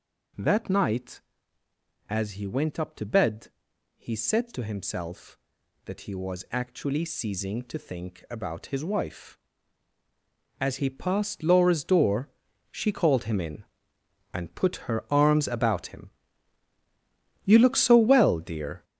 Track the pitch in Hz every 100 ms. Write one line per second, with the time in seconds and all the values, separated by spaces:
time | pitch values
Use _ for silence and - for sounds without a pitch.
0 | _ _ _ - 107 208 - 196 151 120
1 | - - _ _ _ _ _ _ _ _
2 | _ 110 107 95 98 120 156 160 156 -
3 | 104 190 131 107 - _ _ _ _ _
4 | - 113 - 220 240 - 107 101 - 95
5 | 85 90 - - _ _ _ _ - 95
6 | - 95 92 92 - 123 123 - 143 143
7 | 170 - 107 95 98 113 123 - - 87
8 | 90 - - 117 92 85 - 135 160 202
9 | 85 - - - _ _ _ _ _ _
10 | _ _ _ _ _ _ 135 - 135 131
11 | 180 196 208 - 156 180 180 165 - 185
12 | 110 104 143 _ _ _ _ - 214 -
13 | 160 131 110 104 82 - - _ _ _
14 | _ _ _ - 85 - 180 - - 113
15 | - 143 151 151 143 120 117 92 - -
16 | 98 _ _ _ _ _ _ _ _ _
17 | _ _ _ _ - 220 247 254 - 233
18 | 220 269 143 82 82 80 73 87 _